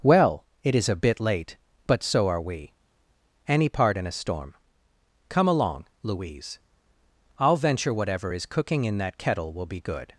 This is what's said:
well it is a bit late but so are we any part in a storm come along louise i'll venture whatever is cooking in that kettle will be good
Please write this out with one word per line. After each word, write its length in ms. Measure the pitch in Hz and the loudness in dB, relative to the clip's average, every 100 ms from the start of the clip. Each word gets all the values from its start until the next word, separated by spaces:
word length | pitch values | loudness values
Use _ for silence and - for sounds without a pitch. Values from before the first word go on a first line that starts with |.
well 420 | 131 180 135 76 _ _ | 8 6 6 2 _ _
it 100 | 143 | 0
is 160 | 127 104 | 0 0
a 60 | |
bit 240 | 90 120 110 | 2 0 2
late 380 | 110 92 80 - _ _ | -2 -2 -6 -18 _ _
but 160 | - 123 | 0 0
so 260 | - 135 95 | 2 2 2
are 140 | 85 | 0
we 320 | 85 82 73 _ _ _ _ _ _ _ - | -4 -10 -12 _ _ _ _ _ _ _ 0
any 220 | 147 156 | 2 2
part 280 | - 113 95 | 2 2 2
in 100 | 90 | -6
a 40 | |
storm 440 | - - 80 69 - _ _ _ _ _ _ _ | -6 -6 -6 -8 -18 _ _ _ _ _ _ _
come 180 | 180 185 | 0 2
along 380 | 165 101 135 - _ | 2 0 -2 -14 _
louise 560 | 107 95 90 71 - - _ _ _ _ _ _ _ - | -8 -6 -8 -12 -16 -18 _ _ _ _ _ _ _ 0
i'll 180 | 135 | 2
venture 380 | 165 151 131 147 | 4 2 0 -2
whatever 400 | 110 101 92 98 | -2 -2 -2 -4
is 140 | 90 - | -6 -4
cooking 400 | - - 151 113 | -4 -2 -2 0
in 100 | 101 | -2
that 200 | 95 - | -4 -4
kettle 340 | - 95 80 | -2 -2 -4
will 140 | 82 87 | -8 -8
be 160 | 92 | -8
good 260 | - 73 64 | -8 -8 -8